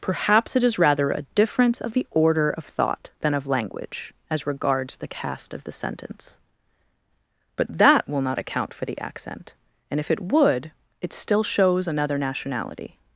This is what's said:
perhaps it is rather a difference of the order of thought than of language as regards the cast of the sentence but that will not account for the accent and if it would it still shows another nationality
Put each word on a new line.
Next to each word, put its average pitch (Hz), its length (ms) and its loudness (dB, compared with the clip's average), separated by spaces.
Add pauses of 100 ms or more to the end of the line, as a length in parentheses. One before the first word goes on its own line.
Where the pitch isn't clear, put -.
perhaps - 540 2
it 247 80 4
is 240 160 2
rather 147 320 4
a - 100 -2 (140)
difference 233 440 4
of 226 140 -6
the 254 160 0
order 156 400 4
of - 160 -6
thought - 540 -2
than 151 140 0
of 139 120 -2
language 113 680 -4 (160)
as 160 180 -2
regards 135 500 -2
the - 100 -8
cast - 460 -8
of - 100 -10
the - 80 -8
sentence - 680 -10 (1160)
but - 220 -2
that 208 320 6
will 143 120 0
not 131 180 -2
account - 340 -4
for - 120 -6
the - 140 -6
accent - 540 -10 (380)
and 147 80 -2
if 147 100 -6
it 160 100 2
would 175 520 2 (300)
it - 120 -8
still 208 300 0
shows 185 440 2
another 147 300 0
nationality 135 800 -6 (180)